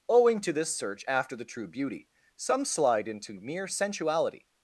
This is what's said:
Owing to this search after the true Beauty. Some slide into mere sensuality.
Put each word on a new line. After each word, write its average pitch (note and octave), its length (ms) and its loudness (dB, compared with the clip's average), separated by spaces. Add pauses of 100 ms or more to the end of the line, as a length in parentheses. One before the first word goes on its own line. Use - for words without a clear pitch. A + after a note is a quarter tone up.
Owing A#3 340 6
to F3 120 -2
this D#3+ 220 -2
search G2+ 300 -6
after C3 300 0
the A#2 80 -10
true G2+ 240 -10
Beauty. G#2 400 -6 (280)
Some C4 280 -2
slide A#2+ 440 2
into G#2 320 -10
mere E3 280 -8
sensuality. E3 760 -2 (180)